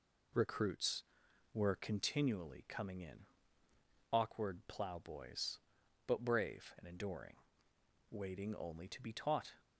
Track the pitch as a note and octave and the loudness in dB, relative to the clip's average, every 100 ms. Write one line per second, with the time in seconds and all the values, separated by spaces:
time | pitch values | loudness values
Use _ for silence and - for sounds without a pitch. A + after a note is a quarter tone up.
0 | _ _ _ B2 A2 - G#2 - - - | _ _ _ 2 2 2 0 2 -2 -2
1 | - _ _ _ _ A2 G#2 F#2+ - G#2+ | -8 _ _ _ _ 2 4 4 2 0
2 | - D3 C#3+ G2+ D#2 B1+ - - G2+ F#2 | 2 4 4 2 -4 -10 -8 -6 -4 -4
3 | E2 G#1+ - _ _ _ _ _ _ _ | -8 -12 -18 _ _ _ _ _ _ _
4 | _ A#2 A2+ - G#2 F2+ - - G2 F2 | _ 4 4 0 0 -2 -8 -4 -2 -2
5 | E2+ D2+ B1+ - - - _ _ _ _ | -6 -8 -6 -4 -6 -6 _ _ _ _
6 | - A2+ A#2+ A#2 E2+ G1+ - - F2 F2 | 0 2 4 4 2 -4 -14 -14 -12 -4
7 | G2+ E2 G1+ - _ _ _ _ _ _ | -2 -4 -8 -16 _ _ _ _ _ _
8 | _ A2 G2 F#2 G#2 G#2+ E2+ D#2+ F#2 - | _ -4 -4 -2 -2 -2 -4 -6 -8 -8
9 | B2 A2 - D3+ - - _ | -8 -2 2 2 0 -18 _